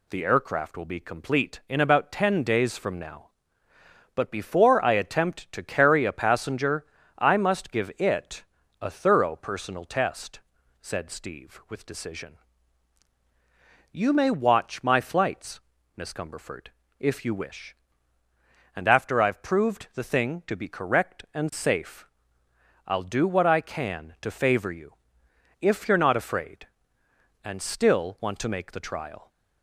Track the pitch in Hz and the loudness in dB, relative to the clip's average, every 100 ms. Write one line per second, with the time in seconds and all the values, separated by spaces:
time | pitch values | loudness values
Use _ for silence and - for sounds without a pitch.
0 | _ 92 85 131 - 80 78 - 82 87 | _ -6 0 0 0 -6 -6 -12 -10 -10
1 | - 82 80 143 107 - _ 135 143 147 | -10 -14 -2 -2 -2 -10 _ -2 2 2
2 | - - 202 196 117 113 123 - 104 90 | 0 -2 0 0 2 0 0 -4 -8 -8
3 | 80 73 _ _ _ _ _ _ - - | -12 -14 _ _ _ _ _ _ -20 -20
4 | _ - 127 110 - 165 226 254 123 107 | _ -4 -4 -6 -2 4 6 6 4 2
5 | 95 - 170 - - - 90 - 143 156 | 2 0 -2 -4 -14 -14 -6 4 6 6
6 | 113 - 110 120 - 131 139 151 _ _ | 2 0 2 2 0 -2 -2 -4 _ _
7 | _ - 131 202 185 190 - 117 98 - | _ 0 2 4 2 -2 -2 -4 -4 -2
8 | 185 95 - - _ _ _ _ 101 - | 0 0 -4 -18 _ _ _ _ -12 -2
9 | 185 190 87 80 - 98 - 92 85 135 | 2 4 2 -4 -8 -8 -8 -12 -6 -2
10 | 113 - - - _ _ _ _ - 95 | -2 -4 -18 -20 _ _ _ _ -6 -6
11 | 80 - 98 76 65 - _ 107 - - | -6 -12 -12 -14 -18 -20 _ -16 -14 -12
12 | - 82 78 78 _ _ _ _ _ _ | -12 -12 -16 -20 _ _ _ _ _ _
13 | _ _ _ _ _ _ _ _ _ 156 | _ _ _ _ _ _ _ _ _ -2
14 | 240 294 269 180 120 117 - - 127 127 | 2 4 2 2 4 4 2 -4 2 2
15 | - 175 185 - - - _ _ _ - | 4 0 0 -4 -16 -18 _ _ _ -14
16 | 85 - 82 78 - 64 - _ _ _ | -12 -10 -12 -12 -14 -16 -16 _ _ _
17 | 139 - 123 98 73 - - _ _ _ | -4 -2 -6 -6 -8 -12 -20 _ _ _
18 | _ _ _ _ _ _ _ - 95 131 | _ _ _ _ _ _ _ -2 4 4
19 | - 123 104 101 - 190 226 202 - - | 4 2 2 0 -2 0 0 -2 -12 -12
20 | 120 139 120 170 - 98 101 - 92 139 | -2 0 0 -6 -8 -8 -8 -10 0 0
21 | 185 - - 151 151 - 147 92 - - | 0 -10 -12 -4 -4 -2 0 0 -4 -20
22 | - _ _ _ _ _ _ _ - 95 | -20 _ _ _ _ _ _ _ -4 -4
23 | 92 120 185 185 170 160 - - 117 85 | -2 0 2 2 4 2 0 -8 -6 -8
24 | 80 - 110 - 131 123 95 82 73 _ | -12 -10 -10 0 2 2 0 -10 -16 _
25 | _ _ _ _ _ _ 185 208 - 190 | _ _ _ _ _ _ 0 0 2 4
26 | 147 117 - 95 78 - - _ _ _ | 4 2 -2 -6 -6 -18 -20 _ _ _
27 | _ _ _ _ 107 95 - - 226 113 | _ _ _ _ -12 -10 -10 2 4 4
28 | 85 101 107 98 117 95 - - - 85 | 0 -6 -6 -4 -4 -6 -6 -12 -10 -10
29 | 76 - - _ _ _ | -10 -16 -20 _ _ _